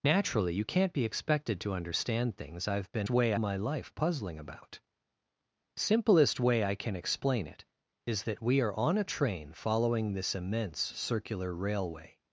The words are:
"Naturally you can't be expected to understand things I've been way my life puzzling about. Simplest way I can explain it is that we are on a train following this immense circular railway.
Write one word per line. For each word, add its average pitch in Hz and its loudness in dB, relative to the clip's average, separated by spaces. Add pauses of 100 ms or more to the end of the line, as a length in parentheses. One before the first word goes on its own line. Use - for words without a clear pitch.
"Naturally 120 2
you 104 0
can't 185 0
be 127 0
expected 117 -2
to 101 -2
understand 107 -2
things 78 -8
I've 101 -2
been 104 -2
way 120 4
my 104 0
life 117 -4
puzzling 123 -2
about. - -14 (960)
Simplest 202 6
way 120 4
I 98 2
can 104 -4
explain 104 -2
it - -16 (420)
is 113 -2
that 110 -4
we 127 2
are 107 0
on 135 2
a 208 0
train 85 -2
following 113 0
this 95 -4
immense 95 -2
circular 92 -4
railway. 92 -4 (140)